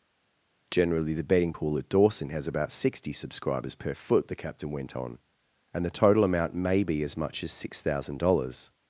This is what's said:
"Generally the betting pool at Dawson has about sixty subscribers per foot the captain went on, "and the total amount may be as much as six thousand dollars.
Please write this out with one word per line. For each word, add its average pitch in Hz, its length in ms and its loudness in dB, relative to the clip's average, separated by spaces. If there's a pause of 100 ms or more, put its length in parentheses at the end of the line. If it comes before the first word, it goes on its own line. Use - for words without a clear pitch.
(720)
"Generally 82 440 2
the 78 80 -4
betting 85 320 2
pool 76 260 -2
at 67 100 -6
Dawson 98 420 4
has 76 180 -6
about 73 240 -2
sixty - 400 -4
subscribers 65 640 -6
per 71 180 -6
foot 104 320 2
the - 80 -8
captain 76 380 -8
went 69 240 -8
on, 62 240 -8 (520)
"and 87 120 -2
the 85 100 -4
total 104 300 6
amount 87 320 0
may 92 260 2
be 78 220 0
as 71 120 -6
much 78 280 -6
as 82 80 -6
six - 280 -6
thousand 71 380 -2
dollars. 73 540 0 (180)